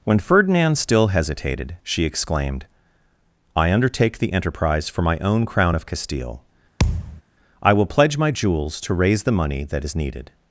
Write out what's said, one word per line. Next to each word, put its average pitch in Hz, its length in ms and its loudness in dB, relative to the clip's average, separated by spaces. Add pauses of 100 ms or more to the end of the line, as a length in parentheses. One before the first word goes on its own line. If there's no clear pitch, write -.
When 107 160 2
Ferdinand 175 580 2
still 110 300 2
hesitated, 76 760 -4
she - 220 -2
exclaimed, 69 600 -4 (880)
"I 82 160 2
undertake 120 460 0
the - 140 -2
enterprise 80 560 -2
for - 140 -4
my 82 180 2
own 107 260 0
crown 87 300 2
of 80 120 -4
Castile. 64 580 -8 (1200)
I 101 100 6
will 104 140 4
pledge 147 320 2
my 151 120 0
jewels 82 520 -2
to - 120 -2
raise 95 280 2
the 127 100 0
money 73 320 0
that 76 200 -4
is 76 100 -8
needed!" 69 380 -6 (180)